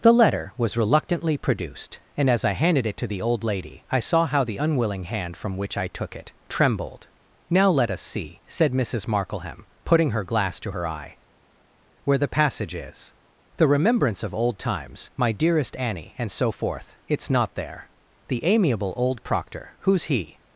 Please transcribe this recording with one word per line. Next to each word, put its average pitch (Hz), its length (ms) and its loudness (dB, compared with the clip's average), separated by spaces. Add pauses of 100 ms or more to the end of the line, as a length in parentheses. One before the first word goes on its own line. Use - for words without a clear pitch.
The 233 120 8
letter 127 440 4
was 117 200 0
reluctantly 151 600 2
produced; - 600 -4 (180)
and 143 100 2
as 120 160 2
I 104 100 2
handed 135 340 2
it 104 100 -4
to 123 100 -4
the 98 140 -4
old 113 220 -2
lady, 92 480 -4
I 131 80 2
saw 165 260 2
how 139 180 0
the 110 140 -4
unwilling 117 460 0
hand 90 340 -6
from 95 200 -4
which 98 200 -4
I 95 100 -2
took - 280 -8
it, - 160 -14 (180)
trembled. 104 560 -2 (460)
'Now 190 180 4
let 131 220 2
us 90 100 -6
see,' 82 460 -8
said 147 260 2
Missus 123 340 -2
Markleham, 95 600 -4 (180)
putting 160 240 4
her 107 140 -2
glass 98 380 -2
to 101 100 -6
her 87 180 -4
eye, 78 300 -8 (880)
'where 139 140 2
the 139 100 0
passage 117 480 0
is. - 360 -12 (440)
"The 156 100 6
remembrance 147 560 2
of 92 100 -4
old 117 280 -2
times, 90 560 -6
my 113 160 2
dearest 156 440 0
Annie" 113 420 -6
and 113 120 -2
so 117 220 0
forth - 460 -6 (100)
it's - 240 -2
not 123 240 2
there. 80 340 -8 (380)
"The 123 160 -2
amiable 139 540 2
old 123 260 -2
Proctor" - 600 -6
who's 190 280 2
he? 98 300 -2 (140)